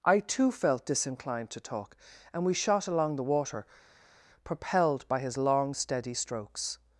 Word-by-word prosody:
I 185 +3 +7
too 260 +5 +3
felt 135 - +1
disinclined 130 -5 -2
to - - -8
talk, - - -8 0.4
and 170 +1 -2
we 185 0 +3
shot 205 +1 +3
along 155 -4 +1
the 130 0 -3
water, 145 -8 0 0.8
propelled 160 -8 +1
by 130 +1 +2
his 130 0 -5
long 140 +1 +3
steady 125 -3 -2
strokes. 115 - -4
140 Hz, 155 wpm, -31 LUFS, 125-175 Hz, 0.8 s, I